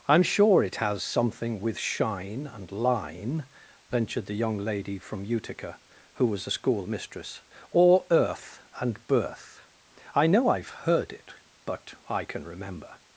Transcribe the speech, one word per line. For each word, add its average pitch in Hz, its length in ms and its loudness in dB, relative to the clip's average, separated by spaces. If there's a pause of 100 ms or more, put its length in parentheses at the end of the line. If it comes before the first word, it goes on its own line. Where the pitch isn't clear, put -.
"I'm 165 160 6
sure 202 400 6
it 95 140 -4
has 104 260 -2
something 117 560 -2
with 107 200 -4
'shine' 110 680 -4
and 98 260 -12
'line,'" 110 720 -2 (440)
ventured 113 360 -2
the 104 80 -6
young 110 240 0
lady 101 400 -4
from 98 260 -8
Utica, 101 560 -6 (340)
who 127 120 2
was 104 200 -2
a - 40 -8
school 104 360 0
mistress, - 560 -8 (280)
"or 180 400 6
'earth' 113 500 2 (200)
and 117 280 -4
'birth.' - 540 0 (520)
I 151 120 4
know 214 220 4
I've 98 220 0
heard 160 420 0
it, - 220 -16 (320)
but - 280 -8 (140)
I 98 160 -2
can 80 200 -8
remember." 90 560 -12 (160)